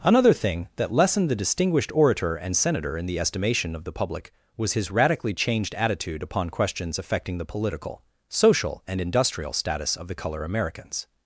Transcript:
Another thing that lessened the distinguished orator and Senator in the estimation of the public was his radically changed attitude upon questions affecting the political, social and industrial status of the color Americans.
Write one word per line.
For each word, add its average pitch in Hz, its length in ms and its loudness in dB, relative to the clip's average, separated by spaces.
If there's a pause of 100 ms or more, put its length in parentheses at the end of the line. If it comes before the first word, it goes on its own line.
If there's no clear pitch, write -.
Another 233 300 8
thing 87 340 0 (100)
that 90 140 0
lessened 175 380 4
the 127 60 2
distinguished 156 580 0
orator 113 420 4
and 90 220 -4
Senator 80 400 0
in 85 80 -4
the 90 140 -2
estimation 92 560 -2
of 80 80 -10
the 85 80 -8
public 82 420 -6 (240)
was 110 160 -2
his 98 160 -2
radically 120 420 2
changed 110 440 -2
attitude 92 480 -2
upon 90 260 -2
questions 90 480 -2
affecting 92 400 -4
the 85 80 -4
political, 104 560 -6 (260)
social - 600 2
and 95 120 -2
industrial 87 540 0
status 76 420 -2
of 87 120 -12
the 90 80 -6
color 78 280 -6
Americans. 87 640 -4 (200)